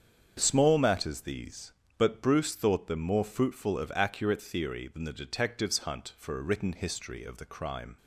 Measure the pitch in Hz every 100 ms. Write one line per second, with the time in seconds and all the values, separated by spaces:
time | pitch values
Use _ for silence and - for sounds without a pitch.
0 | _ _ _ - - 135 147 156 123 92
1 | 80 69 - 65 58 - - _ _ _
2 | 110 - 127 147 151 - 110 92 - 80
3 | 82 104 101 - 131 - 107 78 76 -
4 | 98 - 104 101 - 90 73 62 64 80
5 | 80 71 71 - 120 - 104 - - 67
6 | - - - 67 71 104 98 - 87 -
7 | - 58 58 62 - - 76 65 62 64